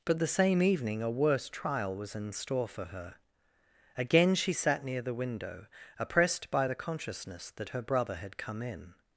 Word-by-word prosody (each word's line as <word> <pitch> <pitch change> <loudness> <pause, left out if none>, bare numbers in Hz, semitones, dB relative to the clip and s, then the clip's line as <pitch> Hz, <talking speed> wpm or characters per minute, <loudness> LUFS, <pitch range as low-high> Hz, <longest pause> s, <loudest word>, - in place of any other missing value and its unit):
But 165 -1 +2
the 165 0 +1
same 190 +1 +4
evening 115 - +2
a 115 - -1
worse 140 +1 +2
trial 100 -11 -3
was 105 +1 -9
in 105 -1 -6
store 125 +4 -2
for 95 -1 -9
her. 90 0 -12 0.8
Again 165 +9 +6
she 185 0 +2
sat 145 -3 +1
near 130 -1 -3
the 125 0 -4
window, 120 -3 -6 0.3
oppressed 175 0 +3
by 135 -1 +2
the 130 - -3
consciousness 110 - -7
that - - -9
her 125 - -5
brother 120 -5 0
had 100 +3 -12
come 110 +1 -7
in. 100 -7 -9
125 Hz, 185 wpm, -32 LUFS, 105-155 Hz, 0.8 s, Again